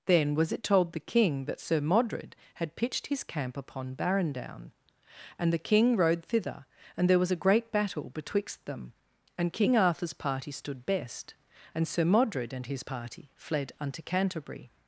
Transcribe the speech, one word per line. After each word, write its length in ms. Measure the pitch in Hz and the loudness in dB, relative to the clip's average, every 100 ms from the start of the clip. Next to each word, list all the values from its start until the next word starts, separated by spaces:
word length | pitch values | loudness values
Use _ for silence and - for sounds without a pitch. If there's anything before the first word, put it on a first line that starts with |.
Then 300 | - 175 147 | 4 4 4
was 160 | 147 160 | 2 0
it 120 | 233 | -2
told 300 | - 196 170 | 2 4 4
the 60 | 165 | -4
king 460 | - 240 196 139 | 0 2 4 2
that 140 | 135 - | -4 -8
Sir 200 | - 156 | -2 0
Modred 560 | 147 196 240 - - - - | 4 2 2 -4 -10 -18 -20
had 200 | - 160 | -6 -6
pitched 320 | - 254 - - | -2 -4 -4 -6
his 160 | 277 | -6
camp 320 | - 156 127 | -4 -4 -4
upon 400 | 139 - 135 127 | -6 -8 -8 -8
Barrendown; 760 | 131 170 196 170 127 120 113 117 _ _ _ _ - - - | -4 0 2 0 -2 -8 -12 -16 _ _ _ _ -20 -20 -2
and 160 | 170 | 0
the 60 | 165 | 0
king 360 | - 214 240 | 2 4 6
rode 300 | 226 165 170 | 4 4 2
thither, 400 | - 226 160 - - _ - - | 0 -2 -2 -10 -16 _ -14 0
and 100 | 180 | 4
there 120 | 180 | 4
was 100 | 175 | 4
a 140 | 175 | 2
great 280 | 190 220 - | 4 4 2
battle 380 | 208 208 - 135 | -2 -2 -4 -6
betwixt 560 | 156 - 202 - - | -8 -2 -2 -2 -12
them, 280 | - 127 123 - _ _ _ - | -10 -8 -10 -16 _ _ _ -4
and 160 | 175 | -4
King 240 | - 233 247 | 0 2 4
Arthur's 360 | 180 165 175 | 4 2 -6
party 360 | - 147 131 147 | -4 -4 -4 -6
stood 380 | - - 135 123 | -10 -8 -8 -2
best, 480 | 190 123 - - - _ - - | -2 -4 -12 -16 -20 _ -20 -10
and 120 | 165 165 | -4 -2
Sir 180 | - | 0
Modred 460 | 165 208 254 147 117 | 4 4 2 -2 -6
and 140 | 127 | -8
his 160 | 120 135 | -6 -8
party 500 | - 127 117 - 139 | -6 -8 -8 -12 -18
fled 380 | _ - 151 135 - | _ -4 -4 -4 -6
unto 200 | 139 - | -8 -6
Canterbury. 720 | - 185 190 165 143 123 131 _ | -4 0 0 -4 -10 -14 -14 _